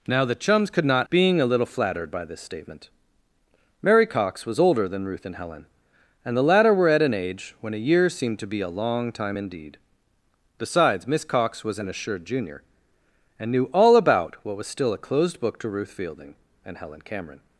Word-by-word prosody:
Now, 130 +1 +2
the 120 -1 -2
chums 210 - +1
could 175 - 0
not 130 -2 +2
being 180 0 +4
a 130 - +3
little 120 0 +1
flattered 85 -7 -4
by - - -7
this - - -14
statement. - - -15 0.9
Mary 225 +3 +6
Cox 95 - -4
was 115 +4 -7
older 170 - +3
than 95 +1 -8
Ruth 95 0 -9
and 90 -2 -11
Helen, 85 -4 -13 0.6
and 120 0 -4
the 130 - +2
latter 210 +7 +6
were 180 -3 +3
at 155 0 +4
an 140 - +1
age 95 0 -7
when 110 -1 -8
a 110 +1 -7
year 175 +5 +4
seemed 125 - -5
to 110 - -9
be 105 0 -5
a 95 - -5
long 120 +6 -4
time 100 -2 -6
indeed. 90 -7 -11 0.8
Besides, - - +1
Miss 150 +3 -2
Cox 120 -6 -2
was 110 -1 -6
an 105 -2 -7
assured 90 -1 -7
Junior, 120 +2 -7 0.8
and 110 +3 -6
knew 130 0 0
all 230 +5 +8
about 230 - +3
what 105 -2 -8
was 105 - -10
still - - -3
a - - -10
closed 170 +6 -2
book - - -5
to 115 - -7
Ruth 100 -1 -7
Fielding 70 0 -12 0.3
and - - -15
Helen 75 +1 -16
Cameron. - - -12
120 Hz, 205 wpm, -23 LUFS, 100-160 Hz, 0.9 s, all